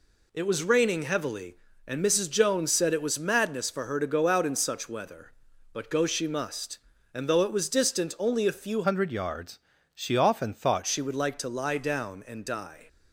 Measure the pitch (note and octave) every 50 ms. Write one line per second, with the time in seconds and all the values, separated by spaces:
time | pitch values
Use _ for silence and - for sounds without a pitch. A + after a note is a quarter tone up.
0 | _ _ _ _ _ _ _ D#3 F3 G3+ F#3+ D3 D#3+ F#3 A#3 B3 A#3+ G#3+ F#3 D#3+
1 | D3+ C#3 F#3 G3+ D3+ C3+ A2 G2+ F#2 F2 - - - _ - - - - C3 D3
2 | F3+ G#3 G3 G3+ G3+ D#3 C#3+ G3+ G#3+ G#3 G3 F3+ E3 D3 - - F3 D#3+ D#3+ D3+
3 | D3 D3 - C#3+ D#3+ F#3 A3+ A#3+ A3 F3+ C#3+ B2+ A2+ - - C#3+ A#2+ A#2 C#3+ D3
4 | D3 C#3+ D3 D3+ D#3+ E3+ F#3 F#3 E3+ D3 C3+ - - - A#2+ - - - A2+ A2
5 | G2 F2+ E2+ E2 E2 - - - - - - - - - - A2+ G#2+ - - D#3
6 | E3+ E3 - - E3 D#3 D3+ D3 B2+ F#2+ - - - - - - _ - _ _
7 | _ _ - B2 C3+ C#3 D#3+ E3+ F#3 G#3 G#3 G3+ E3+ - - C4 B3 - - F#3
8 | E3+ D#3+ - - F#3+ A#3 B3 A3+ G#3 G3 - - - G3 A3 A3 F3 G3 G3 F#3
9 | G3 E3+ A2+ G2+ F#2 F2 D#2 D#2+ F2 - - _ _ _ _ _ _ _ _ -
10 | - - A#2+ B2 C#3+ G3+ A3+ - C3 A2 G2+ - - C#3 A2 F#2 F#2+ - - D3
11 | C#3 C3+ C3+ C3+ C#3+ C#3+ C#3 - - B2+ A#2+ B2+ C3 C#3+ D3 D3 C3 D3 D3 C#3
12 | A#2+ G2+ F#2+ F#2+ - A#2+ A#2 A2 G2 C3 A#2+ G#2+ G2 E2 D#2+ - - - _ _
13 | _ _